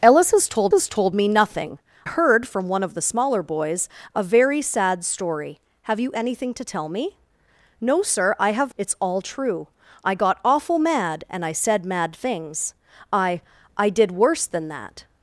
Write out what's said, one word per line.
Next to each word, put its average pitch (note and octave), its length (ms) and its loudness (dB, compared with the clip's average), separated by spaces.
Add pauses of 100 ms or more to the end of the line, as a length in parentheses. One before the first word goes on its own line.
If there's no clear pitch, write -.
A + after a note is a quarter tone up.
"Ellis C#4 280 8
has G4+ 160 4
told G3+ 260 2
has G4 160 4
told F#3+ 280 0
me G3+ 140 2
nothing. G#3 500 0 (260)
heard, C#4+ 440 2
from F#3+ 200 -4
one F#3+ 160 0
of F3 100 -6
the E3 80 -6
smaller A#3+ 400 0
boys, D#3 480 -4 (240)
a G#3+ 80 0
very B3+ 400 2
sad F#3 420 -2
story. D3+ 580 -6 (220)
Have A3 160 -2
you B3+ 120 -2
anything A#3+ 420 -4
to B3+ 100 -12
tell D#3 240 -8
me?" A#3 300 -6 (640)
"No, C#4+ 240 0
sir, G3+ 340 0
I G3+ 140 0
have; B3+ 260 -2
it's - 240 -6
all F#3 200 -2
true. F#3 480 -6 (360)
I F#3+ 100 0
got F#3+ 300 0
awful D4 340 2
mad, A3+ 500 0
and F3 160 -6
I D#3+ 80 -4
said G#3 320 0
mad F3 300 -2
things. D#3+ 600 -6 (400)
I F#3 280 0 (360)
I G#3 120 2
did G3+ 220 2
worse A#3 360 2
than D#3+ 200 -6
that." C3+ 380 -14 (180)